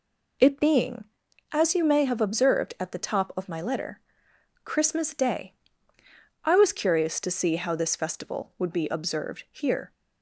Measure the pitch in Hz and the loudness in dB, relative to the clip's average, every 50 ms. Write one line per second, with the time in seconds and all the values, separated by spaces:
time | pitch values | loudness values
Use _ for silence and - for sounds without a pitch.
0 | _ _ _ _ _ _ _ _ 254 285 277 - 285 311 311 190 165 - - - | _ _ _ _ _ _ _ _ 4 4 6 4 2 4 4 2 2 0 -6 -12
1 | - _ _ _ _ _ _ _ _ _ - 302 330 320 - 349 330 302 294 294 | -16 _ _ _ _ _ _ _ _ _ 0 2 2 2 2 0 2 4 4 2
2 | 285 254 254 220 226 190 220 - 262 269 - - - - - _ 185 - - 180 | 2 0 0 -2 -2 -2 0 2 2 2 4 2 -2 -4 -6 _ -8 -8 -8 -10
3 | - - 220 196 190 - - - 185 - 170 160 165 220 269 226 - - 202 _ | -6 -2 -2 -2 -2 -2 -6 -10 -8 -6 -8 -6 -4 -4 -4 -4 -6 -10 -12 _
4 | _ _ _ _ _ _ _ _ _ _ _ _ _ - - 302 302 - - 320 | _ _ _ _ _ _ _ _ _ _ _ _ _ -2 0 0 0 0 -2 -4
5 | 320 - - - 262 247 190 - - - _ _ _ _ _ _ _ _ _ _ | -6 -6 -2 -2 0 0 0 -4 -8 -14 _ _ _ _ _ _ _ _ _ _
6 | _ - - - _ _ _ _ - 311 349 392 415 - - - - 190 165 160 | _ -20 -20 -20 _ _ _ _ 0 2 6 6 6 4 4 -2 0 2 2 2
7 | 156 160 - - - 180 170 - - 170 160 165 170 180 165 156 165 160 - - | 2 0 -4 -4 -6 -6 -4 -2 0 0 0 0 -2 -4 -2 -2 -2 -2 -2 -4
8 | 160 160 - - - _ - - - - _ _ 180 175 170 175 156 - - 156 | -4 -6 -6 -10 -10 _ -8 -8 -8 -10 _ _ -6 -2 -2 -4 -2 -2 -4 -4
9 | 156 170 - 156 147 - - - - _ _ - - 277 185 - - - _ _ | -4 -4 -4 -4 -6 -6 -10 -12 -16 _ _ -4 -2 -2 -2 -2 -4 -12 _ _
10 | _ _ _ _ | _ _ _ _